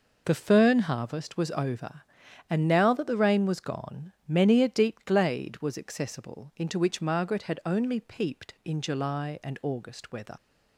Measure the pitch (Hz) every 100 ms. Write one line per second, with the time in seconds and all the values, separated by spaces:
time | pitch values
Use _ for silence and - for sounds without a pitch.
0 | _ _ - 160 - 208 226 254 170 120
1 | 120 151 - - 160 - 139 120 - 151
2 | _ _ - - _ 156 160 165 208 247
3 | 302 226 208 202 190 180 - - - -
4 | 165 _ - 160 196 240 254 - 220 -
5 | - 196 175 123 - - 147 - - -
6 | 143 - - - 135 - 165 185 175 -
7 | 156 165 180 214 - 160 165 196 247 240
8 | - - 180 - - _ - 156 147 139
9 | 139 143 147 151 139 131 147 127 113 -
10 | - 117 107 - _ _ _